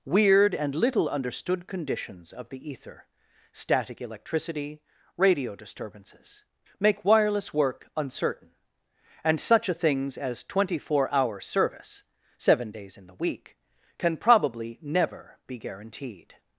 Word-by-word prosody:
Weird 200 +4 +5
and 145 -2 -3
little 240 - +2
understood 175 +7 -2
conditions 135 - -6
of 125 -2 -12
the 135 +3 -12
ether, 140 -5 -12 0.5
static - - +1
electricity, 150 - -3 0.3
radio 175 - +2
disturbances, 110 - -8 0.4
make 205 0 +2
wireless 210 -1 +4
work 140 -4 -1
uncertain, 145 -4 -1 0.7
and 160 0 +2
such 230 -3 +6
a 180 - 0
things 140 -4 0
as 125 -3 -2
twenty 195 -4 -1
four 145 -2 -1
hour 125 -7 +1
service, - - -1 0.3
seven 120 -3 +3
days 100 -3 -6
in 95 -2 -19
the 90 - -20
week, - - -5 0.4
can 170 -1 0
probably 120 - +3
never 165 +4 -2
be 130 -2 -9
guaranteed. 110 - -10
145 Hz, 125 wpm, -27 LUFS, 120-185 Hz, 0.7 s, such